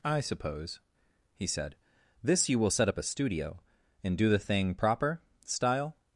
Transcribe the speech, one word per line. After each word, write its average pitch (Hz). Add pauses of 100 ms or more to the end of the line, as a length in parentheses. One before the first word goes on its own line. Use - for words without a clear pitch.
"I 151
suppose," 78 (560)
he 98
said, 73 (460)
"this 165
you 127
will 107
set -
up 98
a 82
studio, 85 (420)
and 92
do 110
the 104
thing 95
proper 143 (240)
style?" 135 (180)